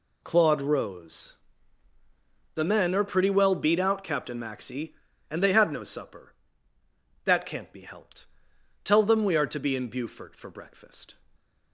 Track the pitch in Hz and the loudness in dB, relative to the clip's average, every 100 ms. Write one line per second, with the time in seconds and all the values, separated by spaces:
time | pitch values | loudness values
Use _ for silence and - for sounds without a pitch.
0 | _ _ - 170 160 151 139 143 110 90 | _ _ 0 4 4 4 2 0 0 -6
1 | 82 - - _ _ _ _ _ _ - | -10 -10 -10 _ _ _ _ _ _ -20
2 | - _ _ _ _ - 160 214 180 185 | -20 _ _ _ _ -4 0 2 2 0
3 | 202 185 190 196 196 175 151 170 190 196 | 0 2 2 4 4 2 2 2 0 -2
4 | - 139 - 120 113 107 - 127 160 _ | -4 -6 -4 -8 -8 -8 -8 -6 -10 _
5 | _ _ _ 165 196 208 190 135 101 117 | _ _ _ -2 2 4 2 0 -6 -8
6 | 95 - 67 _ _ _ _ _ _ _ | -8 -18 -20 _ _ _ _ _ _ _
7 | _ _ - 175 - 131 95 98 92 87 | _ _ 0 0 0 -10 -10 -16 -16 -18
8 | - - - _ _ _ _ _ - 214 | -20 -20 -20 _ _ _ _ _ 4 4
9 | 202 220 208 156 147 147 143 131 123 127 | 6 2 4 2 0 -2 -2 -2 -4 -4
10 | 117 - 90 - 98 95 87 - - - | -6 -10 -18 -14 -16 -14 -18 -20 -18 -18
11 | - - _ _ _ _ _ | -18 -20 _ _ _ _ _